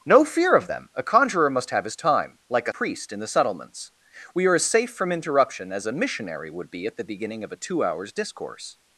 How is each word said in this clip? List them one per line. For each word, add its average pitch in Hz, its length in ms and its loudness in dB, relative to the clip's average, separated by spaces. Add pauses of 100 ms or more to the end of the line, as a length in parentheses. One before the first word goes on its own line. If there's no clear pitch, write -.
"No 247 200 8
fear 330 300 2
of - 140 2
them. - 280 -8
A - 80 -4
conjurer 190 480 4
must 127 200 -2
have 107 120 0
his - 140 -10
time, 113 420 0 (100)
like 120 200 0
a 107 40 -4
priest - 440 -6
in 101 60 -10
the 107 80 -6
settlements. 98 640 -2 (420)
We 185 140 0
are 185 80 6
as 156 100 2
safe 240 280 2
from 185 180 -4
interruption 139 640 0
as 98 140 -6
a 110 60 -2
missionary 92 580 -6
would 82 200 -10
be 90 160 -8
at 117 100 -6
the 113 80 -8
beginning 107 380 -8
of 92 80 -12
a - 60 -10
two 170 260 -4
hours' 92 300 -2
discourse. - 680 -10 (200)